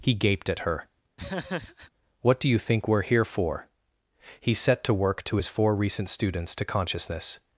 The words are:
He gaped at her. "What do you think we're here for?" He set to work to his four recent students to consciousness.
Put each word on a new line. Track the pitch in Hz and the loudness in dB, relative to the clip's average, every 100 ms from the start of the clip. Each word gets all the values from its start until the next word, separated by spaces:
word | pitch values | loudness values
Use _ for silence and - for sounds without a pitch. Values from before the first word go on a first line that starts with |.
He | - | 0
gaped | 107 107 98 - | 2 2 2 -2
at | 87 | -4
her. | - 78 - _ _ - - 185 - 180 - - - _ _ _ | -2 -4 -8 _ _ -16 -8 -8 -6 -8 -8 -20 -20 _ _ _
"What | 120 127 | 2 2
do | 143 | 2
you | 113 | 0
think | - 110 - | 2 0 2
we're | 107 | 0
here | - 117 | 2 2
for?" | 110 - 85 71 - _ _ _ _ _ - - | 2 -2 -2 -4 -12 _ _ _ _ _ -20 -6
He | - | 0
set | 113 - 123 | 2 2 2
to | - | 2
work | 101 95 98 | 2 2 0
to | - | -2
his | 104 92 | -2 0
four | - 107 | 2 2
recent | 104 101 - 95 | 2 0 0 -2
students | - 101 87 85 - | 0 0 -2 -4 -4
to | |
consciousness. | - 104 90 - - 82 - - _ | -2 -2 -2 -2 -4 -2 -4 -4 _